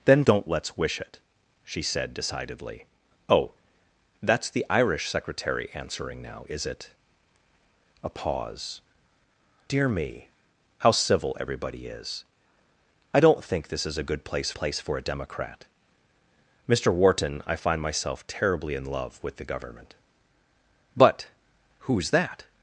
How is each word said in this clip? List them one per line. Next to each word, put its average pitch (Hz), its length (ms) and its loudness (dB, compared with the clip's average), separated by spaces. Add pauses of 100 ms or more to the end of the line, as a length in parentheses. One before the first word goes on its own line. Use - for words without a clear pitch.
"Then 135 200 8
don't 104 220 4
let's 80 300 -4
wish 80 240 -2
it!" - 160 -16 (480)
she - 160 -8
said 65 320 -4
decidedly. 64 720 -8 (420)
"Oh, 76 280 4 (640)
that's 107 300 2
the - 180 -2
Irish 98 400 2
Secretary - 640 -6
answering 64 480 -10
now, 62 260 -14
is 73 200 -8
it?" - 260 -12 (1080)
a - 80 -6
pause 57 680 -8 (880)
"Dear 139 220 2
me, 73 400 -4 (500)
how 117 120 8
civil 76 480 0
everybody 65 480 -6
is. - 380 -12 (840)
I 139 80 6
don't 156 240 6
think 85 260 -4
this 78 180 -6
is 76 100 -4
a 73 120 -4
good 76 140 -2
place - 300 -4
place - 260 -6
for 71 180 -4
a 65 60 -8
Democrat, 67 640 -8 (1000)
Mister 120 240 4
Wharton 85 540 4
I 80 100 -2
find 82 280 0
myself 73 440 -4
terribly 80 460 -2
in 67 120 -6
love 65 380 -8
with 71 140 -6
the - 80 -12
Government. 62 500 -10 (1000)
But - 320 6 (520)
who's 98 280 0
that?" - 360 0 (180)